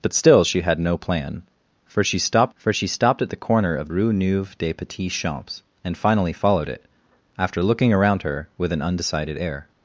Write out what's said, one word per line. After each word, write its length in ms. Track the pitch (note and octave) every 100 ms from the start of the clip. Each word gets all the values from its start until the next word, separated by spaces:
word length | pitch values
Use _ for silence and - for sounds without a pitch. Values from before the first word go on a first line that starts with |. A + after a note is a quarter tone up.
But 120 | F2
still 300 | - D#3+ B2+
she 180 | E2+ F#2
had 180 | F2 D#2+
no 180 | E2+ E2+
plan, 460 | - F2 C#2+ D#2 - _ _ _
for 180 | _ -
she 160 | G2 F#2
stopped 360 | - A2+ A#2+
for 180 | _ -
she 160 | G#2 G2
stopped 340 | - A#2+ C3
at 80 | -
the 60 |
corner 400 | G2+ - A2+ F#2
of 140 | D#2 D2+
Rue 260 | F2 A2+
Neuve 440 | G2+ F#2 G2 G2 -
des 140 | E2
Petits 400 | - - - F#2
Champs, 480 | - F2 C#2 - - _ _
and 140 | F2+ F2
finally 360 | G#2 A2 F2
followed 360 | - G2+ F#2+ C#2+
it, 160 | - _ _ _ _ _ -
after 240 | F#2 -
looking 300 | F#2+ A2+ B2
around 300 | G2 G2+ G2
her 260 | D#2 C#2+ D#2 -
with 140 | F2
an 100 | D#2+
undecided 560 | D#2+ F2+ - D2+ D2+ D2
air. 320 | F2 C#2+ - _